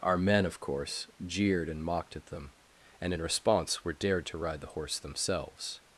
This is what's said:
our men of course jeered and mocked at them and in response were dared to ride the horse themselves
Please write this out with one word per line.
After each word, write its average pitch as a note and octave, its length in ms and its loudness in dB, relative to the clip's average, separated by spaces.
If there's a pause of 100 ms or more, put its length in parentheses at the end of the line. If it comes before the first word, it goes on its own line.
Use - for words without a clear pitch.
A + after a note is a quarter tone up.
our F2+ 160 4
men G2 280 6
of E2 140 -4
course - 500 -4 (160)
jeered F2+ 440 2
and D#2 140 -6
mocked E2+ 320 -2
at D2+ 120 -10
them C#2+ 260 -10 (460)
and F2+ 140 0
in E2+ 100 0
response E2+ 640 2
were E2+ 100 -2
dared F#2 340 0
to - 100 -8
ride D#2 240 -4
the - 60 -12
horse - 320 -6
themselves - 840 -6 (160)